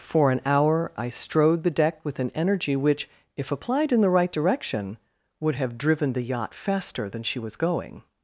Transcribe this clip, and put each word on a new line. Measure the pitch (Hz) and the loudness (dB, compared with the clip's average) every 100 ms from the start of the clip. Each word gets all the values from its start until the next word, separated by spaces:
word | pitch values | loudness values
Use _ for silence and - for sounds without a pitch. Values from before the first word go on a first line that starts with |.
For | - 160 139 | 0 2 4
an | 127 135 | 2 2
hour | 143 151 160 165 - | 2 4 2 -2 -6
I | 120 | -6
strode | - - 160 156 170 | -8 -2 4 4 4
the | 165 | 0
deck | 151 156 160 | 2 0 0
with | 151 139 | -8 -4
an | 127 | -4
energy | - 175 196 - | 0 0 0 0
which, | 139 143 147 - _ _ - | 2 2 0 -4 _ _ -10
if | 135 | -6
applied | 139 - 269 302 | -6 -2 -2 2
in | 240 | 4
the | 196 | 4
right | 180 180 | 4 2
direction, | 160 156 285 - 113 98 110 _ _ _ _ | 0 0 0 -2 -4 -4 -10 _ _ _ _
would | 156 131 | -2 0
have | 127 117 | -4 -2
driven | 147 151 143 | 0 2 0
the | 123 | -2
yacht | 120 123 110 | -2 -4 -4
faster | - - 196 - - 104 | -6 -2 -2 -4 -6 -6
than | 113 | -6
she | 117 127 | -6 -6
was | 110 - | -8 -2
going. | 170 151 85 - _ _ | -2 -2 -6 -16 _ _